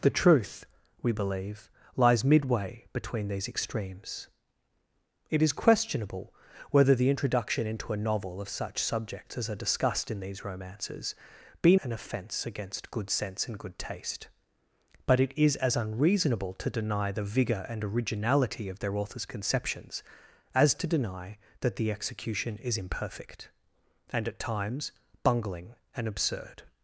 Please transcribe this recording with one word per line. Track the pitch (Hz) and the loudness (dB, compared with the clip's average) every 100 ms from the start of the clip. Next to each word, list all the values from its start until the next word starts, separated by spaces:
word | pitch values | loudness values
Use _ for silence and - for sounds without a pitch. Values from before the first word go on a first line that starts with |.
The | 139 | 2
truth, | - 175 147 104 - - _ _ _ | 6 6 6 4 -12 -18 _ _ _
we | 123 | -2
believe, | 110 98 95 95 104 - _ - - | 0 -2 -2 -6 -10 -14 _ -10 4
lies | 120 120 | 6 6
midway | 127 151 135 113 98 104 - | 6 6 6 0 -2 -10 -8
between | 123 - 113 101 | -8 -4 -4 -2
these | 98 98 | -4 -4
extremes. | - - 117 95 92 - - - _ _ _ _ _ _ _ _ _ _ | -6 -4 -4 -6 -10 -12 -12 -14 _ _ _ _ _ _ _ _ _ _
It | 156 | 2
is | 151 | 2
questionable | - - 220 - 123 101 95 92 _ - - - | 4 6 6 2 -4 -4 -8 -10 _ -20 -20 2
whether | 139 135 | 6 8
the | 123 127 | 6 4
introduction | 139 131 123 110 - 110 | 2 2 0 0 -2 -2
into | 110 - | -4 -4
a | 107 | -2
novel | 110 107 95 92 | 0 0 -2 -6
of | 101 | -8
such | - 107 - | -6 -6 -4
subjects | - 117 110 98 - - | -2 -2 -4 -10 -8 -6
as | 110 | -6
are | 104 | -4
discussed | 107 - 127 107 - | -4 0 0 0 -4
in | 104 | -6
these | 98 98 | -6 -8
romances | 101 95 92 95 - 98 - - - - - - | -8 -8 -10 -10 -10 -8 -8 -10 -18 -20 -20 4
be | 165 190 | 6 6
an | 127 | 4
offence | 110 - 104 98 - 120 | -6 -6 -8 -6 -8 -6
against | 104 95 - - | -6 -8 -10 -6
good | 113 101 | -6 -2
sense | - 98 95 - | -2 -4 -4 -6
and | 107 | -6
good | 95 - | -10 -8
taste; | - 92 - - - _ _ _ _ _ _ _ - | -8 -6 -8 -10 -16 _ _ _ _ _ _ _ 2
but | 127 | 4
it | 135 - | 4 4
is | 151 | 4
as | - 131 123 | 4 0 0
unreasonable | 110 110 156 202 147 113 92 | -2 2 4 4 2 0 -2
to | - 131 113 | -4 -2 -2
deny | 107 104 101 | 0 0 0
the | 101 | -2
vigour | 101 120 120 101 92 | 0 2 2 0 -2
and | 110 | -4
originality | 104 113 113 104 110 143 123 - 98 | -2 -2 -2 -2 2 2 2 -2 -6
of | 92 | -4
their | 101 101 | -2 -2
author's | 101 110 - | -4 -6 -8
conceptions, | 104 - 127 - - 95 - - - - _ _ | -6 -2 -2 -2 -8 -10 -14 -14 -20 -20 _ _
as | 131 147 | 4 4
to | - 156 | 4 0
deny | 160 113 92 90 101 _ _ | 0 0 -4 -10 -14 _ _
that | 127 - | -4 0
the | 110 | -2
execution | 104 - 107 - 107 120 107 | -2 -6 -6 -6 -4 -4 -6
is | 127 107 | -4 -4
imperfect, | 92 - 101 - - - - _ _ _ _ _ _ | -4 -4 -6 -8 -14 -16 -20 _ _ _ _ _ _
and, | 120 107 | -4 -4
at | - | -6
times, | - 107 101 131 - _ _ _ | -4 -2 -2 -4 -8 _ _ _
bungling | 131 120 107 87 95 - _ | 2 2 -2 -6 -10 -18 _
and | - 113 | -6 -4
absurd. | 104 - - - - - _ | -4 -4 -4 -10 -16 -20 _